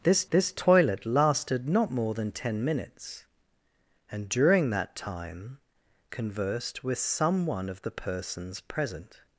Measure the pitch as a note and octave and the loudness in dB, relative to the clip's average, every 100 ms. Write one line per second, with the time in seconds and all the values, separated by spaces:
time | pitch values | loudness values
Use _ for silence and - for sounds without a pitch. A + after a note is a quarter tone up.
0 | D#3+ F#3+ - F3 F#3+ - - F#3 C#3 G2 | 4 2 4 2 2 0 6 6 6 0
1 | A2+ B2+ D3+ C3+ - B2+ C3 G3 G3+ B2+ | 0 4 4 2 -2 -4 0 0 0 0
2 | A2 A2 G#2+ - A#2+ G#2+ B2+ D3 - _ | -2 -2 -4 -4 -4 -2 -2 -2 -6 _
3 | - - _ _ _ _ _ _ _ _ | -16 -16 _ _ _ _ _ _ _ _
4 | _ G#2+ G2+ A#2+ D3 F#3+ C#3 G2+ F#2 - | _ -8 -4 4 6 6 4 0 -4 -8
5 | - F2 E2+ E2+ A2 C3+ _ _ _ _ | -8 -6 -8 -10 -12 -16 _ _ _ _
6 | _ - A2 G2+ G2 A#2 - - B2+ B2 | _ -6 -4 -2 -2 -2 -6 -8 -4 -2
7 | - - D#3+ F#3+ E3+ G2+ F#2+ F#2+ - - | -4 0 2 2 0 -2 -4 -6 -8 -6
8 | - F#2 - - F2+ F#2 _ - C#3 D#2+ | -4 -4 -6 -8 -10 -10 _ -6 -6 -6
9 | F2+ - _ | -14 -20 _